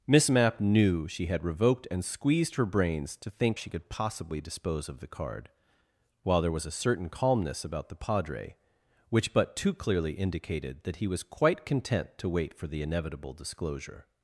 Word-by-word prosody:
Miss 145 +1 +8
Mapp 120 -4 +5
knew 100 -6 +5
she 90 0 -4
had 85 0 -2
revoked 120 +10 +3
and 90 0 -2
squeezed 160 +3 +2
her 130 - +4
brains 85 -8 0
to - - -10
think 110 +2 +1
she - - -8
could 85 0 -8
possibly 85 -8 -5
dispose 75 -1 -5
of 70 -3 -12
the - - -12
card, - - -8 0.7
while 90 -2 +4
there 85 0 +1
was 80 -1 -3
a - - -8
certain 120 -8 0
calmness 120 -3 +1
about - - -6
the - - -13
Padre, - - -3 0.5
which 115 0 +2
but - - +3
too 200 0 +1
clearly 90 - 0
indicated 80 -5 -4
that 90 -2 -5
he 105 - -2
was 90 -1 -3
quite 155 - +2
content 135 -6 -1
to - - -4
wait 85 -4 -1
for - - -9
the 75 -1 -5
inevitable 80 +2 -4
disclosure. 70 -5 -8
90 Hz, 185 wpm, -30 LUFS, 80-115 Hz, 0.7 s, Miss